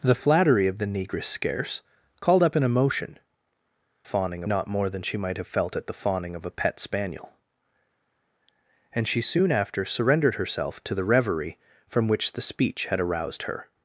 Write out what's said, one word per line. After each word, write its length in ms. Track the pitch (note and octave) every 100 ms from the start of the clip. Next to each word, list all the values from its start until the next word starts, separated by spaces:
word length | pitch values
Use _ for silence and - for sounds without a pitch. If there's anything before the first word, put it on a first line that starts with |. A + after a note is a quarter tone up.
The 140 | B2+
flattery 500 | A#2+ C#3+ D#3+ F3 A2+
of 140 | F#2+ G2+
the 80 | G#2
negress 380 | G2 F#2 E2+
scarce 580 | - - - C#2+ - - _ _ _ _
called 200 | - F3+
up 140 | E3
an 80 | D#3
emotion; 560 | B2+ A#2+ C3+ - - - _ _ _ _ _ _ _ _
fawning 420 | - G2+ F#2 F2
not 240 | F2 G2+ -
more 220 | G2+ G2
than 140 | F#2+
she 140 | - G#2+
might 200 | F#2+ E2+
have 100 | F2+
felt 300 | G2+ F2+ -
at 100 | -
the 60 |
fawning 420 | - G#2 F#2+ F2
of 100 | F2
a 60 | F2+
pet 300 | - - -
spaniel; 560 | - G2+ G2 D2+ - _ _ _ _ _ _ _ _ _ _ _ _ _ _ _ _
and 140 | A#2 A2+
she 140 | A#2+
soon 280 | - E3 F#3
after 340 | A#2+ G2+ -
surrendered 520 | F#2+ - A#2 D#3 D3 -
herself 460 | F#2 - D2 -
to 100 | -
the 100 | F#2+
reverie 540 | F#2+ B2 A2+ D#2+ D#2+ - _ _ _
from 200 | B2 A2
which 260 | G#2+ -
the 80 | -
speech 440 | - - C3 - -
had 140 | F#2
aroused 440 | F2 E2+ D#2+ -
her. 260 | - - - _